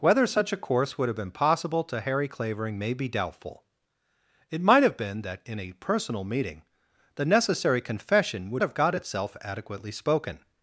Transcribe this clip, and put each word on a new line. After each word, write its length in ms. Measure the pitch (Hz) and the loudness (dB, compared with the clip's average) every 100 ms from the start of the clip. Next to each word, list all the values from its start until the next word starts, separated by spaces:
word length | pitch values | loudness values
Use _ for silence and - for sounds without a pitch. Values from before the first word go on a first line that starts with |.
Whether 240 | 151 220 | 6 6
such 260 | - - 202 | 4 2 0
a 60 | 190 | -4
course 400 | - 123 139 - | 0 0 0 -2
would 120 | 123 | -2
have 60 | |
been 140 | 104 95 | -2 -8
possible 540 | - 147 165 165 165 | 0 2 2 0 -4
to 180 | 160 117 | -2 -6
Harry 260 | 120 135 143 | -2 -2 -2
Clavering 520 | - 113 107 110 101 | -4 -6 -4 -4 -4
may 160 | 107 | -4
be 120 | 127 135 | -4 -2
doubtful. 580 | 113 90 - - - _ _ _ _ _ _ _ _ _ | -2 -2 -6 -14 -14 _ _ _ _ _ _ _ _ _
It 100 | 160 | 0
might 220 | 180 262 | 6 6
have 160 | 262 - | 6 2
been 240 | 104 104 | -6 -4
that 220 | 101 92 | -6 -8
in 140 | - 110 | -8 -8
a 140 | 92 | -8
personal 500 | - - 220 - 110 | -8 -2 -2 -2 -4
meeting 400 | 95 123 101 76 _ _ _ _ _ | -2 -4 -4 -8 _ _ _ _ _
the 100 | - | -4
necessary 560 | 147 214 220 175 156 123 | 2 4 4 0 2 2
confession 680 | - 107 - 208 - 98 92 | 0 -8 2 2 2 -6 -6
would 140 | 123 | -2
have 140 | 123 | -2
got 180 | - 156 | 0 0
itself 440 | 180 - 98 101 - | 0 -4 -4 -4 -8
adequately 520 | 104 98 - 101 104 | -8 -8 -8 -10 -10
spoken. 480 | - - 156 - 80 _ _ | -4 0 0 0 -12 _ _